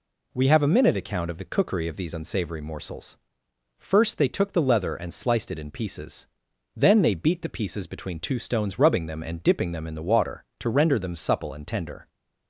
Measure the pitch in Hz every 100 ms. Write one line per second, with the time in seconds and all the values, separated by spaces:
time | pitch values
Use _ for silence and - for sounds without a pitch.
0 | _ _ _ 127 135 156 147 202 240 101
1 | - 95 85 85 92 - 185 90 82 78
2 | 85 82 78 101 80 80 76 76 - 76
3 | - - _ _ _ _ _ _ - 196
4 | 226 - 135 - 196 - 131 113 87 76
5 | 87 - 123 117 - 78 76 - 107 -
6 | 76 - - _ _ _ _ 110 139 220
7 | 147 87 - - - - 104 107 92 -
8 | 95 82 - 127 - 117 104 92 151 107
9 | 80 78 80 85 - - 87 85 80 80
10 | 85 113 78 58 _ _ 117 123 160 123
11 | 90 87 - 113 78 71 76 110 78 55
12 | - _ _ _